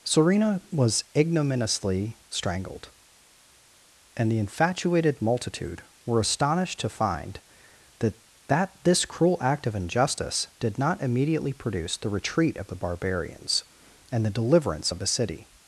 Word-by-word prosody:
Serena 190 +4 +4
was 120 - +3
ignominiously 120 - +1
strangled; 90 +1 -5 1.3
and 115 -1 +1
the 115 - +1
infatuated 165 - +1
multitude 120 +3 -3 0.2
were 115 -1 +3
astonished 150 - +1
to - - -2
find, - - -3 0.6
that - - 0 0.3
that 195 0 +1
this 175 0 +5
cruel 170 +2 +2
act 135 +2 0
of 115 - -3
injustice 90 -4 0
did 115 -1 -3
not 140 - 0
immediately 140 +3 0
produce 95 -10 -4
the 110 - -5
retreat 130 - 0
of 100 - -8
the 90 - -11
Barbarians, 90 +1 -2 0.5
and 115 -3 0
the 110 - 0
deliverance 115 - +2
of 90 +1 -3
the 95 - -6
city. 95 - -1
120 Hz, 130 wpm, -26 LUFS, 100-160 Hz, 1.3 s, this